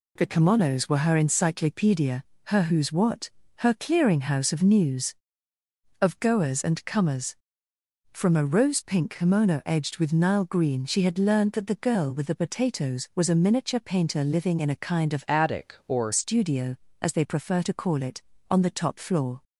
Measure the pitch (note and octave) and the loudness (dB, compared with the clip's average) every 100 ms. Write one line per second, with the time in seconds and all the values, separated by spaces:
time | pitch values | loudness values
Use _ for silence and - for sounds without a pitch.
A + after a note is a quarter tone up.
0 | _ - E3+ E3+ E3 A3+ D#3 C3 - D3 | _ -4 0 4 4 4 2 0 0 0
1 | D#3+ D#3+ D#3 - E3+ E3 D#3 - G#3+ F3 | 2 2 2 2 0 0 -4 0 0 2
2 | C#3 B2+ - - - G#3 E3 E3 C#3 D#3+ | 0 -4 -8 -20 -2 0 2 0 0 0
3 | A3+ - - - - - A#3+ A3+ - E4+ | 0 -2 -12 -18 -20 -2 0 0 0 2
4 | C4+ D#3 C3 C#3 C3+ D#3 F#3 G#3+ D#3 C3 | 4 2 0 -2 -2 2 4 4 2 -2
5 | - - _ _ _ _ _ _ _ _ | -6 -10 _ _ _ _ _ _ _ _
6 | F#3+ - A3+ A3+ C#3+ C3 E3+ D#3+ - G#3+ | -2 0 0 2 0 0 -2 -4 -2 0
7 | E3+ C3 B2+ - _ _ _ _ _ _ | 0 -2 -6 -12 _ _ _ _ _ _
8 | _ - F#3 D#3+ C#3+ F3 C#4 C#4+ - F#3+ | _ -2 2 2 2 2 2 -2 -2 -2
9 | D3 - F3 G3 G#3+ D3+ - D#3+ C#3+ - | -2 -2 0 2 2 0 -2 -4 -4 -4
10 | D#3 D#3+ F3+ G3+ F#3 F3+ D#3+ C3 C3 G3+ | 0 2 2 0 0 0 0 -2 -2 0
11 | F#3 F3 G3 G#3+ G#3 A3 G3+ G3+ B3+ A3+ | 0 0 0 2 0 -2 -6 -4 -2 0
12 | C#3 C3+ D3 D#3+ E3 - B3+ - C#3 B2+ | -2 -4 -4 -4 -4 -2 -4 -2 -4 -4
13 | - - F3 E3 F#3 B3 - A#3+ - F#3 | -6 -4 0 2 4 2 0 -6 -2 -2
14 | D#3+ D3+ C#3+ E3 F#3 E3 D3 C#3 - E3+ | 0 0 0 0 0 -2 -2 -4 -4 -2
15 | D#3 D3 - D3+ D#3 G2 - - - B2+ | 0 -2 -2 0 0 -2 -10 -20 -4 -2
16 | A2 - - A#3 F3 C3+ B2+ B2+ - - | -2 -4 -2 -2 0 -2 -4 -8 -16 -6
17 | E3+ E3 D3 D3+ - F3+ F3 - F#3+ D3 | -4 -2 -2 -4 -2 -2 -2 -4 -2 -2
18 | C3 - _ - _ F#3+ F3+ - D#3+ - | -4 -10 _ -20 _ 0 0 -2 -6 -6
19 | - F3 B2+ B2+ _ | -2 -2 -2 -6 _